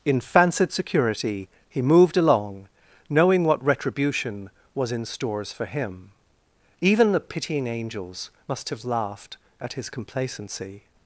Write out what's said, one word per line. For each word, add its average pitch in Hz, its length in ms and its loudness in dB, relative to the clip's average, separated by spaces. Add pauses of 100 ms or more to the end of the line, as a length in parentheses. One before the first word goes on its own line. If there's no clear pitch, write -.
In 131 140 2
fancied 175 520 2
security 110 760 -2 (180)
he - 140 -4
moved 165 360 6
along, 104 500 2 (420)
knowing 175 340 4
what 156 200 2
retribution 131 880 -2 (240)
was 127 180 -4
in 117 120 -4
stores 104 480 -6
for 113 140 -6
him. 98 460 -8 (680)
Even 208 300 4
the 180 80 2
pitying 147 480 -6
angels 110 600 -8 (180)
must - 220 -8
have 110 160 -10
laughed 113 520 -6 (220)
at 123 140 -10
his - 160 -10
complacency. 104 960 -10 (220)